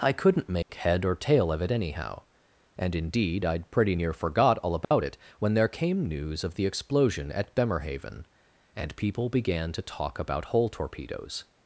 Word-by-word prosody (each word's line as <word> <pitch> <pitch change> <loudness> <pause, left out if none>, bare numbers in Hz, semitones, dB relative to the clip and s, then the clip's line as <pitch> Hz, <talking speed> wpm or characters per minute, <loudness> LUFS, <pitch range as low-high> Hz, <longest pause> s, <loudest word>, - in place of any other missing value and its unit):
I 135 - +5
couldn't 185 - +4
make 85 -2 -3
head 85 +2 +1
or 90 -1 +2
tail 125 - +4
of 80 - -2
it 90 - -1
anyhow, 110 -11 -3 0.5
and 90 -1 -2
indeed 85 +3 0
I'd 85 +1 -2
pretty 105 -6 +3
near 85 -2 0
forgot 80 - +4
all - - -2
about - - +2
it - - -5 0.2
when 105 0 +2
there 110 0 +6
came 175 +6 -1
news 75 - -5
of 95 -3 -3
the 95 +1 0
explosion 100 - +1
at 100 +5 -4
Bemerhaven, 80 - -2 0.5
and - - -7
people 115 +4 -2
began 90 -10 0
to - - -4
talk - - -6
about - - -3
hole 115 0 +3
torpedoes. 105 - -8
95 Hz, 180 wpm, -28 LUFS, 85-120 Hz, 0.5 s, there